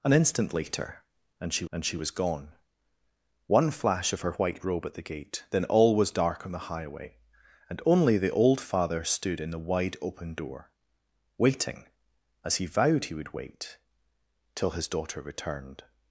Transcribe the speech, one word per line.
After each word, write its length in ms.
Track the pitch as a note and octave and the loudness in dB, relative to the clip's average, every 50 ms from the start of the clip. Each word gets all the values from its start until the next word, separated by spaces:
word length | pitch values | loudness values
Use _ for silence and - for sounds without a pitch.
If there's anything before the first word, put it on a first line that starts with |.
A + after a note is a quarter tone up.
| - | 4
An 100 | C#3 C#3 | 6 4
instant 380 | D#3 D#3+ - - - G#2 - | 6 4 4 2 0 -2 0
later 520 | - D#2+ D#2+ - - - - - - - _ _ _ _ _ _ _ _ | -2 -4 -4 -4 -6 -6 -6 -8 -10 -18 _ _ _ _ _ _ _ _
and 140 | - E2+ - | -6 -4 -4
she 120 | - F2 D#2+ | -4 -6 -6
and 140 | - F2 D#2+ | -6 -6 -6
she 120 | - - | -4 -6
was 140 | E2 D#2 - | -4 -6 -6
gone. 380 | - - F#2 F2 E2 D2 C#2 C#2+ - _ _ _ _ _ _ _ _ _ _ _ _ _ _ _ _ _ _ | -4 -2 -2 -2 -2 -4 -8 -16 -20 _ _ _ _ _ _ _ _ _ _ _ _ _ _ _ _ _ _
One 240 | - G2+ A#2+ E3 D3+ | 4 4 6 6 4
flash 420 | - - - A2 F#2 F#2 F2+ - | -2 0 0 0 0 0 -2 -4
of 80 | - - | -4 -2
her 120 | - F2 | -4 -4
white 320 | E2+ - G2 F2+ F2 - - | 0 0 0 0 -2 -4 -4
robe 220 | F#2 F2+ E2+ - | -2 -2 -2 -4
at 80 | E2 - | -6 -10
the 60 | - | -10
gate, 440 | E2 - D#2+ D2+ C#2+ _ - - - _ | -12 -10 -10 -10 -10 _ -12 -14 -8 _
then 140 | - F#2+ F2+ | -2 -2 0
all 300 | - - A2 A2+ A#2 A2 | 4 6 6 6 6 6
was 160 | G#2 G#2 - | 4 2 2
dark 340 | - G2 E2+ E2+ D#2+ - - | 2 0 0 0 -2 -4 -10
on 60 | F#2+ | -10
the 160 | F2 E2+ - | -10 -10 -8
highway, 480 | - E2+ E2 D#2+ D2 C#2+ C#2+ C#2 D2+ _ _ _ _ _ _ _ _ _ _ _ _ | -8 -8 -8 -8 -10 -10 -12 -14 -14 _ _ _ _ _ _ _ _ _ _ _ _
and 120 | F2 - - | -10 0 4
only 320 | D#3+ F3 F#3 E3 B2+ A2 | 4 6 6 6 6 6
the 140 | G2 F#2+ F#2 | 4 4 2
old 280 | - G2+ A2+ B2+ C3+ C3+ | 4 6 6 6 6 4
father 460 | - - - F#2 F2 E2 E2+ E2 E2 | 0 -2 0 0 2 2 0 -2 0
stood 340 | - - - - G2 F2 D#2 | -2 -2 0 0 -2 -2 -2
in 120 | D#2 D#2+ | -4 -6
the 140 | E2+ D#2+ D#2+ | -6 -8 -2
wide 300 | E2+ F#2 F2+ F#2 F#2 F2 - | 0 0 0 0 0 -4 -4
open 320 | D2 F#2+ - - E2+ E2+ E2 | -8 -8 -6 -8 -10 -10 -8
door, 380 | E2 D#2 C2 C2 - - _ _ _ _ _ _ _ _ _ _ _ _ _ _ | -8 -8 -8 -10 -12 -16 _ _ _ _ _ _ _ _ _ _ _ _ _ _
waiting, 480 | - A2 C3+ C3 - - - - - - _ _ _ _ _ _ _ _ _ _ _ - | 4 4 4 4 2 -4 -6 -6 -10 -18 _ _ _ _ _ _ _ _ _ _ _ -4
as 140 | E2+ - | -4 -2
he 80 | - F#2 | -2 -4
vowed 400 | D#2+ - G#2+ A#2 D3 D#3+ C#3 - | -2 2 2 4 4 4 2 0
he 80 | - E2 | -4 -8
would 200 | D#2 D2+ - - | -8 -8 -8 -8
wait, 440 | B1+ C2 - - _ - - - _ _ _ _ _ _ _ _ _ _ _ _ _ _ _ _ | -10 -10 -10 -12 _ -14 -14 -14 _ _ _ _ _ _ _ _ _ _ _ _ _ _ _ _
till 160 | - - F2+ | -2 -2 0
his 180 | D2+ F2 E2 - | 0 -2 -4 -2
daughter 320 | - E2 D#2+ - - D2+ | -4 -4 -4 -6 -10 -10
returned. 600 | C#2 D2 - - - E2 D2 C#2 C2+ C2+ C2+ - - _ _ _ _ _ | -10 -10 -12 -8 -6 -6 -6 -6 -10 -14 -16 -18 -20 _ _ _ _ _